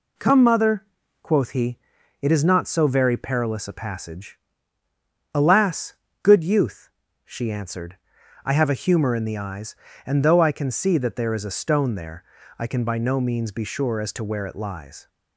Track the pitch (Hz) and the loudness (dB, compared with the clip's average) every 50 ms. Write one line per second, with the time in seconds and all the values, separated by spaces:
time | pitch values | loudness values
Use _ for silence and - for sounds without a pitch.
0 | _ _ _ _ - 233 277 262 247 240 233 214 220 220 220 202 _ _ _ _ | _ _ _ _ 2 4 6 6 6 6 6 4 4 2 0 0 _ _ _ _
1 | _ _ _ _ _ - 160 143 127 - - 131 120 123 123 _ _ _ _ _ | _ _ _ _ _ 0 2 2 2 0 -2 -2 -2 -2 -4 _ _ _ _ _
2 | _ _ _ _ - 143 160 147 143 175 185 180 - - - 170 156 143 123 135 | _ _ _ _ 0 0 2 2 4 2 2 2 0 -2 0 0 0 2 2 2
3 | 131 127 120 113 - - 131 123 120 113 110 107 - - 95 - 110 107 95 92 | 2 2 0 -2 -4 -4 -2 -2 -2 -2 -4 -6 -8 -10 -10 -8 -8 -8 -8 -8
4 | - 85 80 90 98 - - _ _ _ _ _ _ _ _ _ _ _ _ _ | -10 -12 -12 -12 -12 -16 -20 _ _ _ _ _ _ _ _ _ _ _ _ _
5 | _ _ _ _ _ _ - 147 147 156 185 214 214 185 160 - - - _ _ | _ _ _ _ _ _ -2 0 4 4 4 4 2 0 -4 -6 -12 -14 _ _
6 | _ _ _ _ _ 196 208 175 156 170 208 214 156 104 - - - _ _ _ | _ _ _ _ _ 6 6 6 6 0 2 2 0 0 -4 -14 -20 _ _ _
7 | _ _ _ _ _ _ - - 123 113 107 104 101 - - 92 85 87 - _ | _ _ _ _ _ _ -8 -6 -4 -4 -4 -6 -8 -8 -8 -10 -10 -10 -14 _
8 | _ _ _ _ _ _ _ - _ 127 139 151 156 139 139 - - 185 180 165 | _ _ _ _ _ _ _ -10 _ -2 2 2 2 2 0 -2 0 2 2 4
9 | 147 127 120 113 110 110 107 104 101 98 95 98 107 - - _ - - - - | 2 2 0 0 -2 -2 -4 -4 -6 -6 -8 -8 -10 -12 -16 _ -20 -20 -20 -16
10 | _ - 139 143 135 151 170 175 165 156 - - 147 131 120 - - 196 180 143 | _ -2 0 2 4 4 4 4 4 2 0 -2 -6 -6 -4 -2 -2 0 0 0
11 | 123 117 - - 117 113 110 104 101 101 - - - - 151 147 139 127 110 92 | 0 -2 -4 -2 -2 -2 -2 -4 -4 -6 -8 -8 -2 0 0 0 2 0 -2 -4
12 | 82 80 80 82 _ _ _ _ - - - - 117 117 - 123 117 117 117 113 | -6 -10 -12 -14 _ _ _ _ -20 -20 -10 -8 -6 -4 -2 -2 -2 -2 -2 -2
13 | 117 123 135 135 127 123 120 117 117 107 98 120 107 - - - 139 123 113 107 | -2 0 0 0 0 -2 -2 -2 -4 -4 -4 -6 -8 -6 -4 -4 -2 -2 -2 -2
14 | 107 104 - - 113 104 107 104 101 92 - 98 107 101 92 82 73 67 - - | -4 -6 -6 -6 -6 -4 -4 -4 -6 -6 -6 -8 -8 -8 -8 -10 -12 -16 -20 -20
15 | - _ _ _ _ _ _ | -20 _ _ _ _ _ _